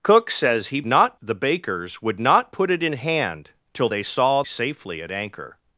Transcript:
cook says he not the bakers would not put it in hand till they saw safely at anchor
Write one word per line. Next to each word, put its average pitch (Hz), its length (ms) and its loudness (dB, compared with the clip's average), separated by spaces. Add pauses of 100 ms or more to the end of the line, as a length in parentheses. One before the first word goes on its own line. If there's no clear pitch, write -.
cook 226 280 6
says 117 360 0
he 139 180 -4
not 151 360 2
the 110 140 -4
bakers 92 640 -4
would 107 180 -2
not 131 320 2
put 190 200 -2
it 170 120 0
in 160 100 -2
hand 120 580 -4 (220)
till 120 160 0
they 104 140 -2
saw 135 420 2
safely 117 580 -6
at 85 120 -10
anchor 98 460 -10 (180)